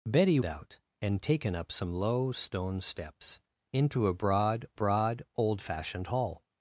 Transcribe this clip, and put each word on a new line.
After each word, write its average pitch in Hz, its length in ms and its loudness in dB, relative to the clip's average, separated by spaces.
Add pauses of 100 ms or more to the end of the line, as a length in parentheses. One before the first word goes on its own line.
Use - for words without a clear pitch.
Betty 156 380 6
out, 78 340 -8 (220)
and 101 220 0
taken 131 340 0
up 85 160 -6
some 87 220 -2
low 120 380 0
stone 95 500 -4
steps - 580 -8 (320)
into 131 360 2
a 92 60 2
broad 104 580 2
broad 110 500 0 (120)
old 107 260 0
fashioned 87 460 -6
hall. 110 340 -4 (180)